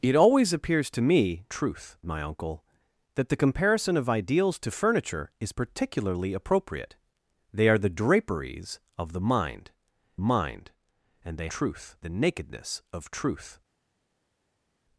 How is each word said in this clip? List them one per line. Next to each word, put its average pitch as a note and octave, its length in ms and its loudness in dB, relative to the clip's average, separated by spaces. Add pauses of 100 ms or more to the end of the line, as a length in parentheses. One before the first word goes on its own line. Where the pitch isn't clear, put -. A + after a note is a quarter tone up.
"It B2+ 140 2
always A3 360 6
appears D#3+ 400 0
to - 100 -2
me," A2 460 2
truth - 580 -6
my D#2 160 -4
uncle, D#2 420 -8 (520)
"that C3+ 120 -2
the - 140 0
comparison F#3 560 2
of B2 100 0
ideals C3 520 2
to - 120 -6
furniture E3 600 -2 (100)
is G#2+ 100 -6
particularly G2 880 -2
appropriate. - 640 -4 (540)
They A2 180 4
are A2 100 6
the G2+ 100 0
draperies F2+ 920 -2 (180)
of E2 140 -6
the F2+ 80 -4
mind F#2 500 -2 (500)
mind, F2+ 520 -2 (520)
and D#2+ 140 -8
they E2 100 -6
truth - 540 -6
the E2+ 80 -10
nakedness E2+ 720 -4 (100)
of E2 180 -12
truth. - 480 -6 (1400)